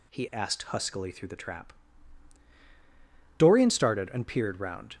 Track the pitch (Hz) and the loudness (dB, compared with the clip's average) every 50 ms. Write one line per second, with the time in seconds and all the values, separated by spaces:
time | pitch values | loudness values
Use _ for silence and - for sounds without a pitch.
0 | _ _ - - 123 - - 110 101 - - - - - - - - - - 98 | _ _ -10 -10 -8 -8 -4 -6 -4 -4 -4 -8 -6 -6 -6 -4 -4 -6 -6 -6
1 | 95 92 - - - 92 92 - - - 90 85 - - - - _ _ _ - | -8 -8 -10 -12 -12 -12 -12 -10 -10 -10 -10 -10 -14 -18 -20 -20 _ _ _ -20
2 | - - - - - - - _ _ _ _ _ - - - - - _ _ - | -20 -20 -20 -20 -20 -20 -20 _ _ _ _ _ -20 -20 -20 -20 -20 _ _ -20
3 | - _ - - _ - _ _ 156 165 202 254 254 233 - - 143 117 110 101 | -20 _ -20 -20 _ -20 _ _ 8 8 8 8 6 4 4 2 2 2 2 0
4 | 95 - - 123 113 - - 127 110 101 92 92 98 90 87 98 107 113 - - | -4 -4 -6 -8 -8 -4 -2 -2 -2 -2 -4 -6 -8 -8 -8 -12 -14 -18 -18 -20